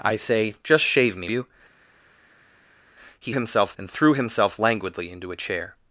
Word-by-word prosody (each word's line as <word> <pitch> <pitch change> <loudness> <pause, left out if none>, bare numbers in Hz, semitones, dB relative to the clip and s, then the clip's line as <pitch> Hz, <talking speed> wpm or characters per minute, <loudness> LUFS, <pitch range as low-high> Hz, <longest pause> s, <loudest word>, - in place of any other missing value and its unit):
"I 110 - +1
say, 110 -1 0
just 155 0 +5
shave 120 -6 +4
me, 90 -1 -9
you?" 125 +2 -3 1.7
he - - -9
himself, 115 -6 0
and 95 -2 -12
threw 155 +9 +4
himself 115 -7 0
languidly 105 -6 -1
into 90 0 -13
a 90 - -10
chair. - - -6
110 Hz, 150 wpm, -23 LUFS, 95-120 Hz, 1.7 s, just